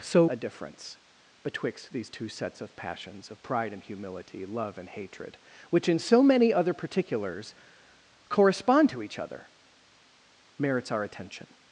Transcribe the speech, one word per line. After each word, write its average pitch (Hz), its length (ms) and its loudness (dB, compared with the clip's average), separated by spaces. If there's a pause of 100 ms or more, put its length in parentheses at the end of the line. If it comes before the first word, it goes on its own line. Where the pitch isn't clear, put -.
So 170 280 4
a 131 80 -2
difference - 600 -12 (440)
betwixt - 500 -8
these 110 160 -6
two 110 200 -10
sets - 320 -8
of 107 160 -14
passions 92 540 -12
of 107 120 -18
pride 113 300 -4
and 95 100 -14
humility, 95 640 -12
love 107 320 -8
and 92 100 -14
hatred, - 480 -14 (340)
which 170 180 2
in 165 100 4
so 233 240 6
many 254 320 6
other 175 180 2
particulars 107 800 -4 (760)
correspond 247 600 6
to 117 120 -8
each - 160 -10
other, - 300 -10 (1080)
merits 131 360 -2
our 107 100 -2
attention. - 500 -12 (180)